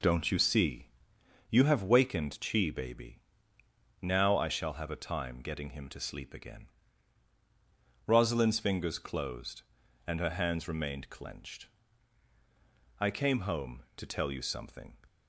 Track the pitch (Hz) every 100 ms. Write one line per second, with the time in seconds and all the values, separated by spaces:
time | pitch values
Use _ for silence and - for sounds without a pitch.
0 | 90 85 - 90 - 113 85 60 - _
1 | _ _ _ - _ 113 143 135 98 123
2 | 127 82 73 - - 110 85 65 65 60
3 | 58 55 _ _ _ _ _ _ _ _
4 | 90 92 98 95 82 - 82 71 76 76
5 | - 80 64 64 67 73 71 69 69 -
6 | - 73 67 - - 55 53 _ _ _
7 | _ _ _ _ _ _ _ _ _ _
8 | - 113 117 117 113 110 104 95 82 -
9 | - 82 69 60 - - _ _ _ _
10 | - 85 85 82 87 85 82 80 73 69
11 | - - - 50 - - - _ _ _
12 | _ _ _ _ _ _ _ _ _ _
13 | 104 - 139 127 98 80 65 62 - -
14 | - - 73 67 - - 58 - - -
15 | _ _